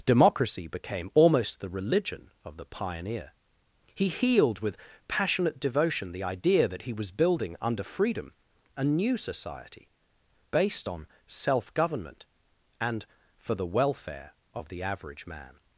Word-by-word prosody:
Democracy 125 - +5
became 95 +4 -7
almost 155 -8 +6
the 95 - -8
religion 100 - -2
of - - -14
the - - -12
pioneer. 95 +6 -7 0.6
He 195 - +1
healed 200 - +3
with 105 -6 -4 0.3
passionate 180 -6 +1
devotion 140 - 0
the 90 +2 -7
idea 95 - +3
that 90 0 -10
he 120 - -6
was 105 -3 -6
building 160 - +1
under 115 -3 -2
freedom 210 - -2 0.4
a 135 - -3
new 180 - +2
society, - - -6 0.6
based 205 +2 +1
on 85 -3 -8 0.2
self - - 0
government, - - -2 0.5
and 115 -2 -3 0.3
for - - -3
the 95 - -4
welfare 130 +10 -2 0.2
of - - -10
the 90 0 -9
average 95 -1 -7
man. - - -14
115 Hz, 135 wpm, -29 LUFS, -, 0.6 s, almost